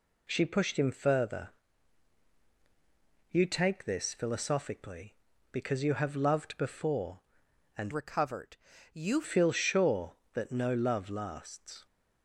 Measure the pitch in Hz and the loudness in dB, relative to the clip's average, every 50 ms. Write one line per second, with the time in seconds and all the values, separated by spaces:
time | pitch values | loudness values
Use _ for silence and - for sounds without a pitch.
0 | _ _ _ _ _ - - - 170 - - 202 185 - - - 139 131 - - | _ _ _ _ _ -4 0 0 0 2 2 0 0 2 2 2 2 2 0 2
1 | - 139 139 131 120 107 98 92 85 - _ _ _ _ _ _ _ _ _ _ | 2 4 4 4 2 0 -4 -10 -10 -12 _ _ _ _ _ _ _ _ _ _
2 | _ _ _ _ _ _ _ _ _ _ _ _ _ _ _ _ _ _ _ _ | _ _ _ _ _ _ _ _ _ _ _ _ _ _ _ _ _ _ _ _
3 | _ _ _ _ _ _ - 165 180 180 - - 175 190 196 - - - 98 87 | _ _ _ _ _ _ 2 2 2 2 2 2 2 0 0 -2 -4 -4 -2 -2
4 | - - - - 120 117 117 107 - - 147 139 - - 104 - - 104 90 85 | -2 -6 -6 -4 -4 -4 -2 -4 -2 -2 -2 -2 -2 -6 -10 -10 -10 -14 -12 -12
5 | 95 104 _ _ _ _ _ _ _ _ - 131 - - 143 127 139 147 139 131 | -14 -16 _ _ _ _ _ _ _ _ -8 -6 -2 -2 -2 2 2 2 2 2
6 | 151 139 143 139 139 143 156 156 - - - - 143 - - - - 156 147 117 | 0 -2 0 2 2 4 2 2 0 -8 -4 -4 -4 -4 -4 -4 -2 0 0 0
7 | 92 87 92 92 _ _ _ _ _ _ _ _ _ _ _ - 107 101 147 151 | -2 -4 -8 -14 _ _ _ _ _ _ _ _ _ _ _ -6 -6 -4 -4 -6
8 | - - - 165 151 135 120 101 - _ - _ _ - - - - _ _ 160 | -8 -4 0 0 0 0 -2 -8 -8 _ -20 _ _ -20 -20 -20 -20 _ _ -6
9 | 156 185 254 311 294 - - 190 175 165 143 - - - - 190 190 156 110 92 | -2 0 0 0 -2 2 4 4 4 6 4 2 0 2 4 4 4 4 4 2
10 | 85 85 - _ _ _ _ 120 104 - 127 123 123 123 127 120 117 123 120 104 | -2 -8 -14 _ _ _ _ -6 -6 -2 -2 0 0 0 0 0 0 0 0 -2
11 | 92 98 101 104 104 95 80 73 - - - - _ - - - - _ _ _ | -2 -6 -6 -6 -6 -6 -8 -10 -12 -16 -18 -18 _ -18 -18 -18 -20 _ _ _
12 | _ _ _ _ | _ _ _ _